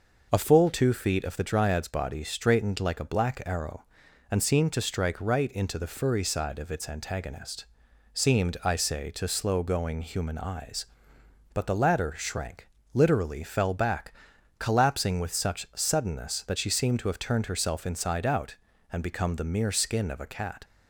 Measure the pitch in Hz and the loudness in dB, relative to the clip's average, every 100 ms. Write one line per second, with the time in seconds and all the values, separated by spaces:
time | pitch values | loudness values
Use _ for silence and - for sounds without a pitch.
0 | _ _ _ 107 - 151 170 - 127 120 | _ _ _ 0 8 8 8 4 2 4
1 | 104 95 - - - 110 107 87 82 73 | 2 0 -2 -4 0 2 4 2 0 -4
2 | 67 76 78 - 120 117 101 92 92 85 | -4 -6 -8 0 4 4 2 0 -2 -2
3 | 80 98 120 - 90 90 76 - - _ | -2 0 0 -2 -4 -4 -4 -10 -18 _
4 | - _ _ 101 - 143 156 - - - | -20 _ _ 0 4 4 4 0 -4 0
5 | 90 85 101 127 135 107 95 - 85 - | 0 0 -2 0 0 -2 -2 -2 -6 -2
6 | 135 113 90 82 76 69 76 78 - 76 | 0 0 0 -2 -4 -6 -8 -8 -6 -10
7 | - 95 78 - - - - _ _ - | -6 -6 -6 -10 -12 -14 -14 _ _ -20
8 | _ - 139 120 87 - 92 85 - 73 | _ 0 4 4 2 0 0 0 0 -2
9 | 71 - 92 - 104 92 87 87 82 80 | -6 -6 -4 -2 0 0 2 0 0 -4
10 | 80 95 82 78 92 87 - - - _ | -4 -4 -4 -4 -6 -8 -8 -10 -10 _
11 | - - - - - 104 101 98 143 175 | -20 -20 -20 -20 -6 -4 -2 2 4 4
12 | 80 73 - 82 65 - - _ _ 117 | 0 -4 -6 -6 -8 -14 -20 _ _ 4
13 | 165 135 80 71 78 - 95 92 117 82 | 6 6 2 -6 -4 0 0 2 0 0
14 | - - - _ _ _ - 110 135 - | -8 -20 -20 _ _ _ 2 6 4 4
15 | 98 90 87 - 101 - - - - 156 | 0 0 -2 -2 -2 -4 -10 -4 0 0
16 | 113 69 65 - - 95 104 - 127 123 | 0 -6 -6 -8 -4 -4 0 0 2 2
17 | 101 87 - 117 107 90 - 82 90 87 | 0 -4 -2 -2 0 -2 -2 -2 -4 -4
18 | 90 85 123 131 - - _ _ _ 87 | -2 0 0 0 -4 -16 _ _ _ -4
19 | 85 - 90 82 82 95 110 - - 113 | -4 -2 -2 0 -2 0 0 0 -2 -2
20 | 95 69 67 - 101 - - _ | -2 -6 -10 -8 -8 -8 -20 _